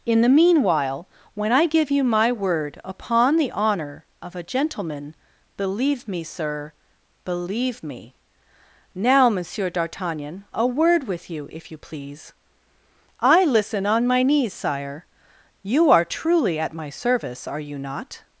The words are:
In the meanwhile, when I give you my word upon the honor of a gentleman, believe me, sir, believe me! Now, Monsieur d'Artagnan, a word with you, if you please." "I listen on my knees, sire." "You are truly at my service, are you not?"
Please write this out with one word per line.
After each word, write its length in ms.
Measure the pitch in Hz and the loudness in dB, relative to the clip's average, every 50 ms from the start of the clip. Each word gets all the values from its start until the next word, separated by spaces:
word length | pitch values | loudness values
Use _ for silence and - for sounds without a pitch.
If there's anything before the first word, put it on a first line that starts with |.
| _ | _
In 160 | 233 226 226 | 2 2 4
the 80 | 233 240 | 6 6
meanwhile, 760 | 262 302 330 349 349 311 233 190 165 151 139 131 135 147 185 _ _ _ _ _ _ | 6 6 6 6 6 6 4 4 2 2 2 -2 -4 -6 -8 _ _ _ _ _ _
when 160 | 208 208 214 | -4 -2 2
I 160 | 233 277 339 | 2 2 2
give 240 | 311 - 320 311 - | 4 2 2 2 2
you 120 | 277 285 269 | 2 2 2
my 280 | 247 226 214 220 240 | 2 2 2 2 2
word 500 | 247 208 196 185 175 156 151 147 - - - | 0 0 0 0 0 0 -2 -4 -8 -12 -14
upon 540 | - 185 - - - 233 233 240 269 311 | -14 -14 -14 -6 0 2 4 4 4 4
the 140 | 330 302 226 | 2 0 0
honor 540 | - 190 214 220 208 180 151 143 143 147 _ _ _ _ | -2 0 0 0 0 0 -4 -8 -10 -14 _ _ _ _
of 140 | - 180 170 | -14 -10 -8
a 80 | 180 170 | -10 -10
gentleman, 720 | - - 254 294 311 - - 185 160 151 143 143 147 160 _ _ _ _ _ _ _ _ | -4 -2 -2 -2 0 -2 -6 -6 -6 -6 -6 -10 -12 -14 _ _ _ _ _ _ _ _
believe 500 | - 196 190 196 214 262 285 285 240 - | -6 -4 -4 -2 0 0 0 -2 -2 -4
me, 160 | - 190 175 165 | -6 -6 -6 -6
sir, 500 | - - - 156 151 147 151 147 151 _ _ _ _ _ _ _ _ _ _ _ | -8 -6 -6 -4 -4 -4 -6 -8 -10 _ _ _ _ _ _ _ _ _ _ _
believe 600 | 185 180 175 175 175 208 233 254 254 220 - - | -6 -4 -4 -4 -4 -4 -2 -2 -4 -4 -6 -10
me! 320 | 151 131 - 101 120 _ _ _ _ _ _ _ _ _ _ _ _ _ _ _ _ _ | -10 -10 -10 -14 -16 _ _ _ _ _ _ _ _ _ _ _ _ _ _ _ _ _
Now, 340 | 180 202 247 269 277 262 240 | -2 0 2 4 4 4 4
Monsieur 400 | 208 185 175 - - - 196 180 | 2 -2 -6 -6 -6 -4 -4 -2
d'Artagnan, 760 | - 180 165 165 - - 196 175 160 151 143 147 165 196 202 _ - | -2 -2 -4 -4 -6 -6 -6 -4 -4 -6 -8 -10 -10 -14 -16 _ -4
a 120 | 196 233 | -2 -2
word 420 | 254 240 277 320 339 349 330 269 | -2 0 2 2 4 2 2 0
with 220 | 214 180 170 - - | -4 -6 -6 -6 -8
you, 180 | 170 151 143 - | -8 -8 -8 -10
if 180 | - 160 - - | -12 -14 -12 -12
you 80 | 160 | -16
please." 560 | 151 - - 165 143 139 139 143 151 - - _ _ _ _ _ _ _ _ _ _ _ _ _ _ _ _ _ _ | -16 -12 -12 -10 -10 -10 -10 -12 -14 -16 -20 _ _ _ _ _ _ _ _ _ _ _ _ _ _ _ _ _ _
"I 260 | - 254 311 370 381 | 4 4 6 6 6
listen 400 | 302 247 220 202 - - 196 196 | 4 2 2 2 0 -4 -2 0
on 220 | 202 214 233 240 | 0 2 2 2
my 160 | 247 254 254 254 | 2 2 2 4
knees, 320 | 262 302 294 262 202 - | 4 2 2 2 -2 -4
sire." 500 | - - 165 143 139 143 139 139 156 _ _ _ _ _ _ _ _ _ _ _ _ | -4 -4 -4 -2 -2 -6 -8 -10 -12 _ _ _ _ _ _ _ _ _ _ _ _
"You 300 | - 190 226 294 339 311 | -6 -2 2 4 6 6
are 120 | 214 165 170 | 6 6 4
truly 540 | - - - - 320 349 339 277 190 160 | 0 -6 -6 0 2 2 2 2 2 0
at 160 | 151 160 - - | -2 -4 -6 -6
my 160 | 165 156 143 | -8 -10 -10
service, 580 | - - - 240 254 240 - 127 123 - - | -10 -4 -2 0 0 0 -2 -6 -8 -8 -10
are 120 | - 135 156 | -8 -8 -6
you 180 | 151 147 143 | -6 -8 -8
not?" 460 | 139 139 135 135 160 - _ - - _ _ _ _ | -8 -6 -6 -8 -8 -10 _ -18 -20 _ _ _ _